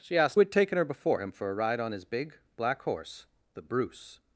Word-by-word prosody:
she 175 Hz, -, -2 dB
asked 155 Hz, +5 st, +5 dB
had 200 Hz, -1 st, +7 dB
taken 200 Hz, -2 st, +4 dB
her 170 Hz, -, +4 dB
before 145 Hz, -8 st, 0 dB
him 100 Hz, -1 st, -6 dB
for 100 Hz, -, -6 dB
a 95 Hz, -, -4 dB
ride 110 Hz, +3 st, 0 dB
on 115 Hz, -1 st, -3 dB
his 100 Hz, -3 st, -9 dB
big, 145 Hz, -, -6 dB, 0.2 s
black -, -, -1 dB
horse," -, -, -6 dB, 0.3 s
The -, -, -13 dB
Bruce." -, -, -5 dB
140 Hz, 235 wpm, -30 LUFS, 105-175 Hz, 0.3 s, had